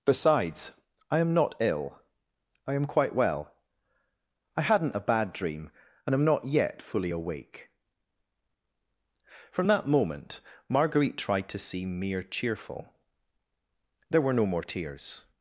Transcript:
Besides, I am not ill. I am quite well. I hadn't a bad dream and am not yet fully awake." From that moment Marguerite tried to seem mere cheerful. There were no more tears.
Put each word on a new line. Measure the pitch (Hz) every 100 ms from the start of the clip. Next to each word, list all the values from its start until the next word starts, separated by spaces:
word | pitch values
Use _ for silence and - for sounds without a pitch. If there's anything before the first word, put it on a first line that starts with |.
Besides, | - 135 160 147 87 80 - - _ _ _
I | 156
am | 170
not | 165 147 -
ill. | 113 76 69 - _ _ _ _ _ _ -
I |
am | 139 143
quite | 151 135 123
well. | 110 73 76 _ _ _ _ _ _ _ _ _ _ -
I |
hadn't | 147 208 156 104
a |
bad | - 113 104
dream | - 87 78 78 _ _ _ -
and |
am | 135
not | 156 151 131
yet | 143 92 -
fully | - 104 92
awake." | 85 85 73 - - - _ _ _ _ _ _ _ _ _ _ _ _ _ _ _ _ - -
From | - 185
that | 208 135
moment | 143 92 73 - - - - _
Marguerite | 131 156 151 143 -
tried | - 98 95
to | 98
seem | - 92 92 90
mere | 95 95
cheerful. | 92 - 120 104 - 62 - _ _ _ _ _ _ _ _ _ _ _ _
There | 160
were | 135
no | 123 101
more | 87
tears. | - 95 78 69 - - - _